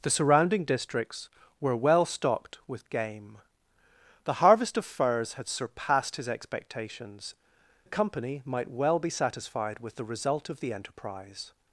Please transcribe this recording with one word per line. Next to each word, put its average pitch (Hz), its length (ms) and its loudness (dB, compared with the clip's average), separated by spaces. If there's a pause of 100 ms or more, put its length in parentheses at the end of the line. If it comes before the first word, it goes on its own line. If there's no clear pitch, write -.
The - 80 -4
surrounding 160 560 4
districts - 640 -4 (300)
were 131 160 0
well 156 300 4
stocked - 520 -2 (100)
with 123 220 -12
game, 107 480 -6 (880)
the 147 80 -2
harvest 214 440 8
of - 80 -2
furs 120 480 0
had 131 140 -10
surpassed - 680 -2
his 120 140 -6
expectations, 113 1040 -10 (500)
the - 40 -20
Company 139 580 -4
might 127 260 -4
well 143 280 2
be 165 120 -2
satisfied 113 680 -4
with 113 160 -12
the 120 80 -8
result 135 440 -4
of 156 120 -10
the 123 120 -4
enterprise. 98 800 -12 (220)